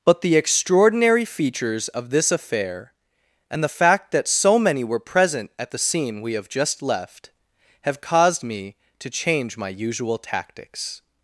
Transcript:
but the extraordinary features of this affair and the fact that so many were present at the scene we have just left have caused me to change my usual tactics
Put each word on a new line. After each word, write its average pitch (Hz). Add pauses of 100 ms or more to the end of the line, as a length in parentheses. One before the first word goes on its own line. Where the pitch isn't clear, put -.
but 175
the 170
extraordinary 226
features 123
of 120
this 147
affair 107 (560)
and 147
the 147
fact 180
that 147
so 202
many 170
were 113
present 156
at 120
the 123
scene 117
we 117
have 101
just -
left 107 (520)
have 139
caused 170
me 104 (240)
to 131
change 127
my 101
usual 113
tactics - (220)